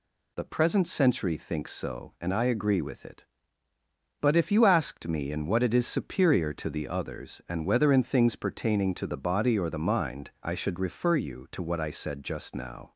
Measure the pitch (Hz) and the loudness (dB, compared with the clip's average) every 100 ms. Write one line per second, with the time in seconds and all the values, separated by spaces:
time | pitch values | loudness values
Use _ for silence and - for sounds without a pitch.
0 | _ _ _ - 85 - 165 202 175 - | _ _ _ -10 -8 0 2 2 0 4
1 | 131 - 95 80 - 80 69 - 73 60 | 2 4 -2 -2 -4 -4 -4 -6 -6 -6
2 | 64 _ 87 98 123 113 104 98 71 58 | -12 _ -2 0 0 0 2 2 0 -8
3 | - - _ _ _ _ _ _ _ _ | -14 -18 _ _ _ _ _ _ _ _
4 | _ _ 147 160 160 208 220 170 - - | _ _ 2 2 2 4 6 6 2 -8
5 | - 80 69 76 76 117 120 123 120 - | -4 -2 -2 -4 0 2 4 2 2 -2
6 | - - 180 113 76 71 82 73 67 92 | -2 2 4 4 2 -2 -4 -4 -2 -4
7 | 69 60 67 - - 85 80 120 147 135 | -4 -10 -12 -16 -6 -4 0 2 4 4
8 | 120 131 117 - 101 - 113 107 95 90 | 4 4 2 2 -6 -2 0 2 0 -2
9 | 87 73 87 95 123 110 85 78 85 113 | -4 -2 0 0 2 0 0 -2 0 0
10 | 69 65 - _ - 87 - 92 92 - | -2 -6 -12 _ -6 -4 -4 -2 -4 -2
11 | 170 165 76 64 65 - 82 85 78 73 | 0 0 -2 -8 -12 -8 -4 -2 -4 -4
12 | 76 71 - 78 - 67 62 53 52 | -6 -6 -6 -8 -6 -8 -8 -12 -16